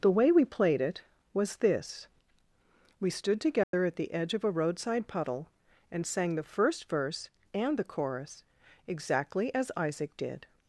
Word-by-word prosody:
The 200 - +8
way 235 - +7
we 335 -5 +8
played 170 - +3
it 140 +8 -2 0.3
was 200 0 0
this: - - +1 0.9
we 185 -3 +1
stood 205 +4 0
together 205 - +2
at 170 -2 -2
the - - -3
edge 165 0 -1
of 220 - -1
a 215 - +4
roadside 180 +7 0
puddle 150 -5 -4 0.4
and 170 -1 -3
sang 175 -3 0
the 155 -1 -4
first 300 +11 +1
verse 150 -1 -2 0.2
and 255 +9 +1
the - - +1
chorus 140 -4 -5 0.4
exactly 180 - -1
as 260 0 0
Isaac 150 -3 -3
did. - - -7
180 Hz, 165 wpm, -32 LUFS, 155-215 Hz, 0.9 s, The